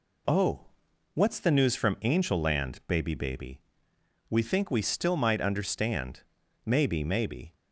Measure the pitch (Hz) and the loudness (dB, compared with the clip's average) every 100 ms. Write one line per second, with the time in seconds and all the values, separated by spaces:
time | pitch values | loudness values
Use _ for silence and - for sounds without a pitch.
0 | _ _ - 170 175 71 - _ _ _ | _ _ 0 2 0 -2 -12 _ _ _
1 | _ - 214 - 170 143 131 - 110 92 | _ 0 0 2 2 4 4 2 0 0
2 | 110 170 185 90 78 73 67 - - 85 | 0 0 0 0 2 0 -2 -8 -2 -2
3 | 76 71 69 65 65 67 _ _ _ _ | 0 -4 -4 -6 -10 -14 _ _ _ _
4 | _ _ _ 113 113 190 196 117 98 - | _ _ _ 0 2 -2 0 0 -2 -2
5 | 170 175 117 107 90 101 98 - 110 90 | -2 2 2 2 0 -2 -6 -4 -2 -2
6 | 64 64 _ _ _ _ - 131 131 82 | -6 -12 _ _ _ _ -2 0 2 0
7 | 76 101 101 64 80 _ _ | 0 0 -2 -6 -14 _ _